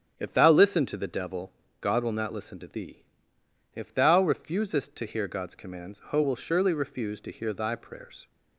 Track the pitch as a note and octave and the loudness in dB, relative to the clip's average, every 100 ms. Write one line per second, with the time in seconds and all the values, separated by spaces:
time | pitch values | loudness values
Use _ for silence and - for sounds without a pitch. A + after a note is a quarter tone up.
0 | _ _ G#2 - D#3 D#3 G3 F3 B2+ G2+ | _ _ -2 4 6 8 6 4 -2 -2
1 | F#2+ G2 F2+ F2+ F#2 _ _ _ G#2 A2+ | -4 -4 -4 -6 -8 _ _ _ 0 0
2 | A#2+ A2 G#2+ G2+ - F2+ F2 A2 E2+ - | 0 -2 -4 -6 -10 -14 -10 -8 -8 -14
3 | _ _ _ _ _ _ _ - A2 - | _ _ _ _ _ _ _ -12 -6 2
4 | C#3 F3+ F#3 C3+ - F3+ G#3+ D3 - - | 6 6 4 0 -2 -4 0 -2 -2 -8
5 | A2+ A2+ G2 G2 F#2 - F#2+ F2+ F2+ G#2 | -6 -4 -4 -4 -6 -10 -10 -10 -10 -14
6 | - D3+ C#3+ B2 - E3+ G3 D#3 C#3+ - | -2 0 0 -2 0 2 2 0 -4 -4
7 | G#2+ G#2 - - A2 G2 A2 A2+ - D#2+ | -4 -4 -10 -6 -4 -2 -4 -4 -8 -16
8 | - - - _ _ | -16 -18 -20 _ _